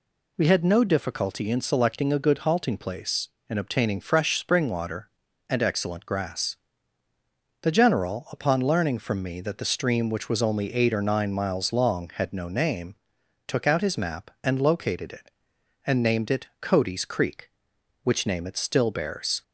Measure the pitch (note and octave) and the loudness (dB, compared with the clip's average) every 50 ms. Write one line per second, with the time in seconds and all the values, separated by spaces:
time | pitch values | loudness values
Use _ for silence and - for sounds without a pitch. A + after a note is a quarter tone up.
0 | _ _ _ _ _ _ _ - D#3+ D#3 F#3+ F3 D#3+ F3 G3+ A#3 B3 G3 E3+ C#3+ | _ _ _ _ _ _ _ 2 4 4 4 4 4 4 4 4 4 4 2 2
1 | - B2+ - - G2+ G2 - - A2 G#2 A#2 B2+ - - D3 B2+ A#2+ A#2 - - | 2 -4 -2 -2 -2 -2 -2 -4 -2 -2 -2 -2 0 0 2 2 2 2 2 0
2 | C#3+ C#3 C#3+ D3 C#3+ D3+ C#3+ - - D#3+ E3 F3+ - C#3 G#2+ - - A2+ F#2 F2 | -2 0 0 2 2 2 2 2 2 0 0 0 0 -4 -4 -4 -6 -8 -8 -6
3 | F#2+ - - - - - _ _ _ _ A2+ G#2 F#2+ _ - C3+ A#2+ A2 G2+ F2+ | -6 -6 -6 -6 -6 -8 _ _ _ _ -4 -4 -4 _ 0 0 0 0 0 -4
4 | - - - D#3+ D3+ - - - - - F3 F3+ D#3 B2 F#2+ E2+ E2+ E2 D#2+ F#2 | -2 2 2 2 2 2 -2 -4 0 2 2 2 2 0 -2 -4 -4 -6 -8 -10
5 | - _ _ _ _ _ _ _ _ - C3+ A#2 A2+ G2 - - - F#2 E2+ F2 | -12 _ _ _ _ _ _ _ _ -4 0 2 2 0 0 -2 -6 -6 -8 -8
6 | - - G2+ F#2+ F#2+ F2 F#2 - - - - _ _ _ _ _ _ _ _ _ | -6 -4 -4 -4 -4 -6 -6 -8 -8 -8 -8 _ _ _ _ _ _ _ _ _
7 | _ _ _ _ _ _ _ _ _ _ _ _ - E3 D#3+ G#3 A#3+ A#3+ E3+ G#2 | _ _ _ _ _ _ _ _ _ _ _ _ -2 0 4 6 6 6 4 2
8 | F2+ F2+ G2+ A#2+ - - - _ - D3 C3 C3 B2+ C3+ D#3+ F3 E3+ D3+ B2+ A2+ | 0 -2 -4 -6 -8 -12 -16 _ 2 2 2 4 2 2 2 2 2 0 -2 -4
9 | - - G#2+ G2 F#2 F2+ F2 F2+ F#2 G#2 G2 - - - - - - B2+ A#2+ A#2 | -2 -4 -2 -2 -2 -4 -6 -6 -6 -6 -6 -4 -4 -4 -4 -2 0 2 2 2
10 | A#2 A2+ A2 G#2+ - - A#2+ G#2 A#2+ A2 G#2+ G#2 G2+ - - B2 A#2+ A#2+ A2 G2+ | 2 0 -2 -4 -2 -4 0 0 2 0 2 0 -2 -2 0 2 2 4 2 2
11 | G2+ G#2 G#2 G#2+ G#2 G2+ G2 G2 G2+ G2 F#2 F#2+ F#2 - - A#2+ B2+ A#2+ F#2+ F2 | 2 2 2 2 2 0 0 -2 -2 -2 -2 -2 -4 -2 0 2 2 2 2 0
12 | E2+ E2+ - - G2 - - F#2 F2 F2 F#2 A#2 D#3 E3 A#2 F2 E2+ F2 - _ | -6 -8 -4 -4 -4 -2 -2 -6 -6 -4 -2 -2 0 0 -2 -4 -6 -10 -14 _
13 | _ _ _ _ _ _ _ _ _ - - A#2+ - D3+ D3+ E3+ G#3 G3 - - | _ _ _ _ _ _ _ _ _ -4 -4 2 2 2 2 2 0 -2 -2 -2
14 | F#2 E2+ D#2+ E2+ - - _ _ - C3 C3 C3 C3+ D3 E3 - - A2+ F2+ E2+ | -4 -4 -4 -8 -10 -16 _ _ -2 -2 0 4 4 2 2 2 0 -4 -4 -4
15 | E2+ D#2 - - _ _ _ _ _ _ _ _ _ _ _ _ _ - C3+ B2+ | -6 -12 -12 -16 _ _ _ _ _ _ _ _ _ _ _ _ _ 0 0 2
16 | A#2 A2+ A2+ A2+ A2 - C3+ C3 - _ _ _ - - G3 D#3+ A#2 G2+ F2+ F#2+ | 4 2 2 2 0 0 -2 -4 -4 _ _ _ 0 2 4 4 4 2 -4 -8
17 | - _ - - C#3 - - - - _ _ _ _ _ _ _ _ _ _ _ | -8 _ -2 -2 -2 -2 -2 -12 -20 _ _ _ _ _ _ _ _ _ _ _
18 | _ B2 B2 - - G#2+ F#2 E2+ E2+ F#2 - - - - - C3+ A#2+ A2+ - - | _ -2 0 0 0 -2 -2 -4 -4 -8 -8 -8 -8 -6 -2 -2 -2 -2 -2 -4
19 | D#2 D2+ - - - - - - _ _ | -6 -6 -8 -8 -6 -6 -6 -6 _ _